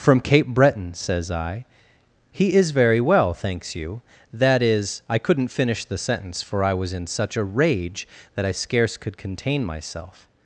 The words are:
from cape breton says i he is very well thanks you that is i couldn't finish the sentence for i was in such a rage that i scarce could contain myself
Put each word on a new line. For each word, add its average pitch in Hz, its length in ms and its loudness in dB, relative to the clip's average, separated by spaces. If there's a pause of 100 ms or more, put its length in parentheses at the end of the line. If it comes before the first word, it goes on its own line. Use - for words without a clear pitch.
from 135 180 6
cape 147 280 4
breton 117 480 2
says 87 340 -4
i 87 340 -6 (680)
he 185 240 0
is 185 160 4
very 120 280 4
well 123 360 4
thanks 92 400 -6
you 87 260 -6 (320)
that 127 300 2
is 107 440 0
i 117 120 0
couldn't 135 300 0
finish 120 360 -2
the - 100 -6
sentence 98 460 -4
for 98 220 -2
i 98 100 2
was 92 180 -2
in 90 140 -6
such - 320 -4
a 110 60 0
rage 98 640 -2 (260)
that 101 100 -4
i 95 80 0
scarce 117 460 -2
could - 180 -10
contain 135 480 -6
myself 82 640 -10 (180)